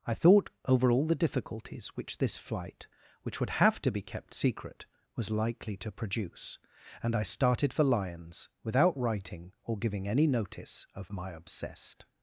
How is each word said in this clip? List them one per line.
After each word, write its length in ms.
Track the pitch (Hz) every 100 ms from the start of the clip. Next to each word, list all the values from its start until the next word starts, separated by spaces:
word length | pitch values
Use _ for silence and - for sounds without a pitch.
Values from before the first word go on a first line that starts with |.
I 120 | -
thought 360 | 113 165 202 - _
over 260 | - 127 123
all 160 | 120 156
the 80 |
difficulties 800 | 156 165 127 - 110 - 131 - -
which 220 | - -
this 180 | 127 -
flight, 500 | - 104 90 _ - _ _ _
which 180 | 117 -
would 100 | 117
have 300 | - 202 -
to 100 | 127
be 100 | 101
kept 320 | - - _
secret, 520 | - 131 - - - - _ _ -
was 140 | 104
likely 440 | 107 113 120 - 98
to 140 | 110
produce, 680 | - 104 113 92 - - - _ _ - -
and 140 | 120 110
I 60 |
started 500 | 107 - 127 123 139
for 100 | -
Lyons 640 | 139 117 95 85 85 - - _
without 340 | 117 117 175 139
writing 540 | 120 104 - 85 87 _
or 140 | - 107
giving 300 | 110 98 98
any 200 | 120 156
notice 600 | 123 98 - - - -
of 160 | - 92
my 220 | 98 92
obsessed. 720 | 82 82 - - - - - - _